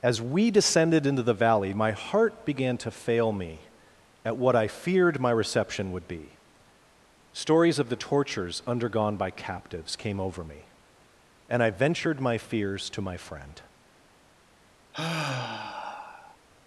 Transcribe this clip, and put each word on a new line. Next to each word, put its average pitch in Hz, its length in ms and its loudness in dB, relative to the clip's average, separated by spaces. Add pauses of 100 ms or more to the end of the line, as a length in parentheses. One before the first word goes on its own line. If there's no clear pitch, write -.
As 123 160 2
we 156 300 2
descended 165 560 4
into 139 160 2
the 117 120 2
valley 104 400 4
my 110 180 2
heart 214 540 0
began 127 340 -2
to 113 120 -6
fail 117 400 0
me, 85 360 -8 (580)
at 113 120 -2
what 127 180 4
I 110 120 4
feared 175 520 2
my 127 120 2
reception 104 600 0
would 90 160 -8
be. 80 300 -12 (920)
Stories 160 480 4
of 131 100 0
the 120 60 -2
tortures 113 720 -2
undergone 113 480 0
by 92 160 -4
captives - 640 -10
came 101 240 -6
over 92 240 -6
me, 78 240 -16 (800)
and 120 140 0
I 113 80 4
ventured 143 500 0
my 123 180 0
fears 101 540 -4
to - 100 -8
my 92 160 -6
friend. 71 440 -16 (3000)